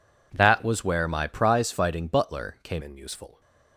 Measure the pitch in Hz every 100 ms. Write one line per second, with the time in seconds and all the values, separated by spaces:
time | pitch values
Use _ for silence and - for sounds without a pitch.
0 | _ _ _ - 104 113 113 110 92 85
1 | 82 78 78 - 110 117 117 - 87 82
2 | 85 139 - 71 53 - - 85 71 69
3 | 67 - - _ _ _ _